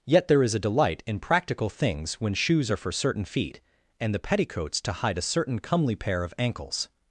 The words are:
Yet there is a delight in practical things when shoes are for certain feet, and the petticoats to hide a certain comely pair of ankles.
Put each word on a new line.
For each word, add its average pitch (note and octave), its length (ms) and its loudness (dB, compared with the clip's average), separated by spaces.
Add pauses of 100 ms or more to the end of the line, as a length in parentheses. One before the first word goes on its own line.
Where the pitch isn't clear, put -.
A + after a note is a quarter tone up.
Yet D#3+ 220 4
there C#3+ 160 8
is A2 120 2
a G#2+ 40 0
delight G#2 460 2
in G#2 140 -2
practical D3 500 0
things D#2 460 -2
when G#2 180 -2
shoes C#3+ 380 2
are G2 60 2
for - 140 -6
certain G#2+ 340 -2
feet, - 360 -4 (380)
and A2 140 0
the G2+ 60 -2
petticoats - 600 -2
to - 100 -2
hide F#2+ 260 -2
a F2 40 -2
certain C3+ 380 -2
comely D3 360 0
pair F2+ 280 -2
of E2+ 140 -6
ankles. - 520 -4 (200)